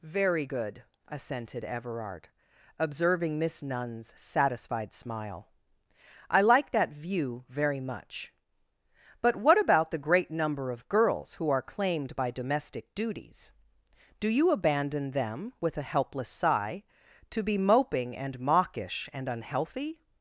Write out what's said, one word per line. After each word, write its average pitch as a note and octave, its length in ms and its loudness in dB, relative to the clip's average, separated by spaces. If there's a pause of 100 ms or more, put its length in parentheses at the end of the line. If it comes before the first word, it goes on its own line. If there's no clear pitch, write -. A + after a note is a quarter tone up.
"Very E3+ 460 0
good," B2 400 -4 (240)
assented B2 560 -8
Everard, A#2 640 -8 (500)
observing D#3+ 600 0
Miss D#3+ 260 -2
Nunn's B2 540 -6
satisfied B2 760 -2
smile. G#2+ 580 -8 (800)
"I F#3+ 100 6
like A#3+ 300 6
that F3+ 200 2
view D3 580 -4
very C#3+ 320 0
much. - 520 -8 (880)
But A#3+ 140 4
what C#4+ 240 6
about G3+ 320 4
the D#3+ 80 -2
great E3 320 2
number D3+ 400 -2
of A#2+ 180 -8
girls G3 460 2
who D#3 160 -2
are C3 120 2
claimed E3+ 540 -2
by B2+ 160 -2
domestic C3 640 -4
duties? - 580 -6 (680)
Do G#3+ 80 0
you D4 220 4
abandon C#3+ 600 0
them, C3 480 -2
with D#3+ 180 -2
a C#3+ 40 -6
helpless C3+ 460 -2
sigh, C#3 560 0 (460)
to A3 120 -4
be G#3 140 0
moping F#3+ 580 2
and C3 240 -8
mawkish C3 760 0
and C3 140 -6
unhealthy?" C#3+ 720 -6 (180)